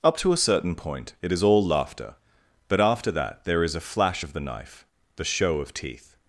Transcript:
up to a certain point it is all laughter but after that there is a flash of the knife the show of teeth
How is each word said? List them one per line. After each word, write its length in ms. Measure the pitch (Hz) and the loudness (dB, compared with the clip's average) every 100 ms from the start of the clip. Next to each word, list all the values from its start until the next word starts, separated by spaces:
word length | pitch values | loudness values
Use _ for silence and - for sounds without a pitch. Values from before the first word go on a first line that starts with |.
up 140 | 156 160 | 2 2
to 160 | 185 | 0
a 40 | 170 | 2
certain 360 | - 92 90 | 2 2 0
point 400 | 82 80 69 - - | -6 -8 -8 -12 -8
it 100 | 87 | -2
is 120 | 87 | 2
all 200 | 101 104 | 6 6
laughter 520 | 95 73 65 - 53 - _ _ _ _ _ | 4 0 -2 -10 -16 -16 _ _ _ _ _
but 140 | 98 | 2
after 300 | 104 117 - | 2 2 -2
that 300 | 78 62 - | -2 -4 -6
there 180 | - 85 | -2 0
is 120 | 82 | 0
a 40 | 80 | -2
flash 460 | - - 95 87 | -6 0 0 0
of 80 | 76 | -10
the 80 | 73 | -8
knife 460 | 69 57 - - _ _ _ - | -8 -10 -14 -20 _ _ _ -10
the 80 | 82 | -6
show 340 | - 92 78 | 0 0 0
of 140 | 71 | -4
teeth 420 | - 71 62 - _ | -10 -12 -12 -20 _